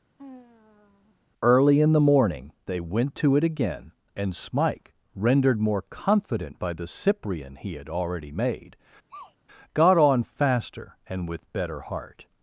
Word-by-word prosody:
Early 135 +5 +6
in 155 +1 +5
the 155 - +5
morning 110 - +3
they 90 -2 -4
went 115 +11 -2
to 140 -3 +3
it 145 - +3
again, 145 - -3 0.2
and 100 -2 -3
Smike, - - -3 0.2
rendered 125 +3 +3
more 105 -2 0
confident 115 - -2
by 90 -2 -3
the 85 0 -9
cyprian 90 - -3
he - - -9
had - - -14
already 85 -4 -5
made, - - -4 1.0
got 170 +3 +6
on 140 -6 +5
faster 130 -4 -3
and 90 -2 -6
with 85 -1 -7
better - - -5
heart. - - -10
115 Hz, 135 wpm, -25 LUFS, 90-145 Hz, 1.0 s, Early